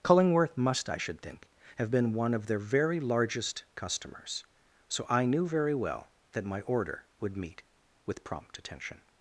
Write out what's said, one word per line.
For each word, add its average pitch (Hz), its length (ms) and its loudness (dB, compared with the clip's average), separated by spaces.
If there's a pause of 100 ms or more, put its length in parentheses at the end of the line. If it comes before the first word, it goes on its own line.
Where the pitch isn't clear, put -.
Cullingworth 180 540 6
must, 127 320 0
I 85 80 -4
should 85 240 -8
think, - 260 -16 (280)
have 113 160 -2
been 120 240 4
one 117 220 2
of 107 100 -4
their 107 140 0
very 143 400 2
largest 117 640 0 (100)
customers, - 680 -8 (440)
so - 220 -6
I 123 160 4
knew 160 240 2
very 151 240 0
well 82 380 -4 (220)
that 107 120 -4
my 98 160 -4
order 110 460 -2 (120)
would 98 160 -4
meet 90 280 -8 (420)
with - 180 -6
prompt - 360 -10
attention. - 420 -12 (200)